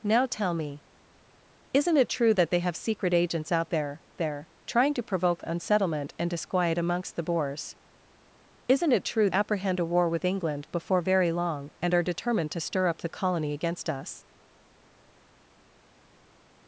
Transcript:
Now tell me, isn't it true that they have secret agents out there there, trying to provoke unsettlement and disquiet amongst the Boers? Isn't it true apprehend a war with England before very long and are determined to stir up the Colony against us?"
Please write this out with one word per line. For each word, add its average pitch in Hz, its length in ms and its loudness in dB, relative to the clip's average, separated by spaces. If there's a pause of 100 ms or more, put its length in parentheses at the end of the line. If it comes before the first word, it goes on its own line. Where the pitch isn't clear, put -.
Now 220 220 2
tell 196 300 -2
me, 147 280 -6 (880)
isn't 302 240 4
it 254 120 4
true 226 240 4
that 175 160 4
they 175 80 0
have 175 180 -2
secret 196 380 0
agents 170 380 0
out 165 180 0
there 147 320 -2 (160)
there, 151 320 -4 (180)
trying 277 280 2
to 240 100 -2
provoke 175 420 0
unsettlement 170 720 0
and 175 120 -2
disquiet 170 480 0
amongst 175 400 -2
the 165 60 -4
Boers? 156 520 -4 (960)
Isn't 277 240 4
it 185 100 2
true 208 260 2
apprehend 190 500 0
a 175 60 0
war 170 240 2
with 165 160 0
England 175 460 -2
before 180 320 0
very 185 300 2
long 160 380 -4 (120)
and 175 100 0
are 175 100 4
determined 175 500 -2
to 170 80 -4
stir 185 260 -2
up - 160 -2
the 170 80 -4
Colony 165 420 -2
against 165 380 -4
us?" - 360 -10 (2500)